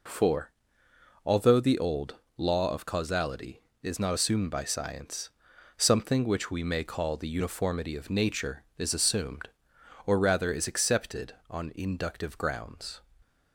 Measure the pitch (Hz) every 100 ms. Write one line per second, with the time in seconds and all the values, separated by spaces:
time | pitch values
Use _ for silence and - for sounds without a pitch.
0 | - - 95 73 - _ _ _ _ _
1 | - _ - 104 120 123 127 123 85 73
2 | 71 - _ - 87 87 92 - - 87
3 | 80 90 78 67 64 - _ _ 92 85
4 | 95 85 - 110 90 73 73 - 71 69
5 | - - - _ _ - - - - 110
6 | - 131 117 98 - 87 85 82 78 -
7 | 80 76 80 85 90 - 92 87 80 73
8 | - 98 107 - 69 71 _ - 90 85
9 | - 107 73 71 - _ _ _ - -
10 | - 98 95 92 90 73 - - - 120
11 | - - 65 - _ 85 82 - 95 90
12 | 85 - 82 - 80 62 57 - - -
13 | _ _ _ _ _